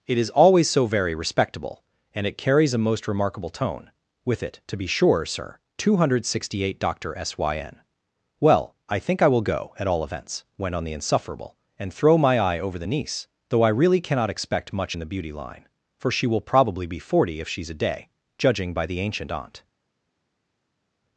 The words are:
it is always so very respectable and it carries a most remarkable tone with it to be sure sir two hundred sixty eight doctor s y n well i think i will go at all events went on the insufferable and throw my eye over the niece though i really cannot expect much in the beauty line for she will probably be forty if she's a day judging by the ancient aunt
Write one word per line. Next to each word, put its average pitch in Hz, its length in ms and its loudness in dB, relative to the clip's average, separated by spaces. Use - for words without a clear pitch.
it 127 100 0
is 117 140 0
always 175 380 6
so 131 180 2
very 98 260 0
respectable 85 720 -4
and 101 120 -4
it 101 120 -4
carries 139 360 2
a 117 60 0
most 110 280 -2
remarkable 98 440 -4
tone 87 400 -8
with 120 180 -2
it - 240 -10
to 110 100 -8
be 95 100 -6
sure 95 400 2
sir - 320 -12
two 208 200 2
hundred 131 280 2
sixty - 260 -6
eight 95 280 -4
doctor 82 360 -4
s - 220 -8
y 78 200 -2
n 71 240 -12
well 123 360 4
i 104 80 -2
think 180 240 -2
i 170 60 6
will 123 140 4
go 95 360 -4
at 98 100 -2
all 85 160 0
events - 400 -10
went 92 160 -4
on 82 120 -4
the 80 80 -8
insufferable - 640 -6
and 95 160 -8
throw 156 240 4
my 131 220 4
eye 90 200 0
over 90 200 -4
the 85 80 -6
niece 123 420 -6
though 117 140 4
i 110 160 4
really 180 200 4
cannot 127 300 -2
expect - 420 -6
much 95 260 -4
in 85 60 -8
the 82 140 -8
beauty 85 180 -6
line 71 380 -14
for 127 140 -2
she - 160 -2
will 113 140 2
probably 98 460 2
be 82 120 -8
forty 98 400 0
if 78 80 -6
she's 82 240 -8
a 78 100 -8
day 78 280 -4
judging 104 360 0
by 82 120 -2
the 87 140 -6
ancient 92 320 -6
aunt 71 320 -10